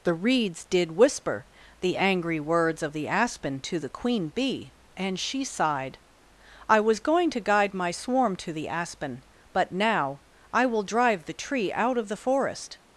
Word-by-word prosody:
The 175 Hz, -, +2 dB
reeds 210 Hz, -1 st, +1 dB
did 175 Hz, -3 st, +1 dB
whisper 265 Hz, -, +3 dB, 0.4 s
the 180 Hz, -2 st, 0 dB
angry 175 Hz, -4 st, +2 dB
words 165 Hz, +1 st, +1 dB
of 155 Hz, -2 st, -4 dB
the 150 Hz, -3 st, -5 dB
aspen 180 Hz, -, 0 dB
to 170 Hz, +6 st, -4 dB
the 135 Hz, -4 st, -8 dB
queen 230 Hz, -, -2 dB
bee, 235 Hz, -, -3 dB, 0.2 s
and 190 Hz, -1 st, -3 dB
she 270 Hz, +10 st, -2 dB
sighed, 145 Hz, -, -2 dB, 0.7 s
"I 220 Hz, 0 st, +8 dB
was 220 Hz, 0 st, +2 dB
going 325 Hz, +5 st, +3 dB
to 250 Hz, -4 st, -3 dB
guide 205 Hz, -1 st, +3 dB
my 180 Hz, -2 st, -1 dB
swarm 245 Hz, +2 st, 0 dB
to 175 Hz, -, -8 dB
the 155 Hz, -2 st, -7 dB
aspen, 155 Hz, -6 st, -6 dB, 0.3 s
but 185 Hz, -3 st, +1 dB
now 180 Hz, -9 st, +1 dB, 0.3 s
I 235 Hz, +3 st, +5 dB
will 225 Hz, -4 st, 0 dB
drive 215 Hz, -2 st, +2 dB
the 160 Hz, -, -8 dB
tree 245 Hz, -, -3 dB
out 240 Hz, +5 st, +1 dB
of 225 Hz, -3 st, -2 dB
the 215 Hz, -, -4 dB
forest. 260 Hz, +6 st, -2 dB
190 Hz, 175 wpm, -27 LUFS, 165-235 Hz, 0.7 s, I